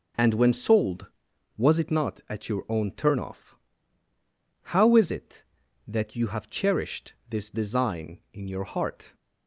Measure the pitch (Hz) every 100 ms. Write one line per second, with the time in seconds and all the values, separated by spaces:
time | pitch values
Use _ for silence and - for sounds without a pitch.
0 | _ - 117 110 123 120 - 220 113 90
1 | - _ _ _ _ - 127 160 156 156
2 | 123 - _ 107 - 101 - 110 104 -
3 | 147 139 76 - _ _ _ _ _ _
4 | _ _ _ _ _ _ - 180 226 233
5 | 180 80 _ - _ _ _ _ - 110
6 | 107 120 113 107 - - 196 175 82 -
7 | - _ _ 110 - 113 104 123 123 85
8 | 85 87 _ 98 98 95 98 180 127 -
9 | - _ _ _